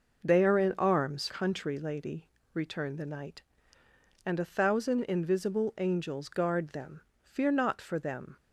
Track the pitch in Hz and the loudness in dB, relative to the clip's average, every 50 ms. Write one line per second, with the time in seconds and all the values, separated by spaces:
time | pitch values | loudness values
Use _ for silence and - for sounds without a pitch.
0 | _ _ _ _ - 156 175 180 190 196 202 196 190 190 - - - 190 185 156 | _ _ _ _ 2 4 6 6 6 6 6 6 4 2 2 2 2 4 4 4
1 | 139 135 147 139 - - - - 185 185 190 - - 156 143 139 156 156 151 147 | 2 0 -4 -6 -8 -8 -6 -2 -2 -2 -2 -2 -4 -4 -4 -4 -4 -4 -6 -6
2 | - 151 151 160 - _ _ _ _ _ _ 165 156 156 - 170 147 139 139 156 | -6 -8 -8 -8 -10 _ _ _ _ _ _ -6 -6 -4 -6 -6 -6 -6 -6 -6
3 | 156 143 151 143 143 151 - - _ _ _ _ _ _ _ _ _ _ _ _ | -8 -8 -8 -8 -10 -12 -14 -18 _ _ _ _ _ _ _ _ _ _ _ _
4 | _ _ _ _ _ 190 175 165 175 - - - 196 196 214 233 226 262 247 247 | _ _ _ _ _ -2 -2 -2 -2 -2 0 2 4 4 4 2 0 0 0 0
5 | 233 - 185 180 165 165 190 185 - 208 190 214 220 220 - - 185 185 185 180 | 0 0 -2 -2 2 2 0 2 0 -2 0 0 -2 -2 -2 -2 0 0 0 0
6 | 160 165 139 139 147 - - - 175 170 175 175 165 151 - 147 127 - 147 160 | -2 -4 -6 -8 -8 -6 -2 -2 0 2 0 0 -2 -4 -8 -10 -10 -10 -16 -20
7 | _ _ _ _ _ _ _ - 269 285 285 277 254 226 - - - - 175 160 | _ _ _ _ _ _ _ 0 2 2 2 2 2 0 -2 -4 -6 -6 -6 -4
8 | - 151 131 123 131 - 143 _ _ _ | -2 -4 -6 -6 -8 -14 -18 _ _ _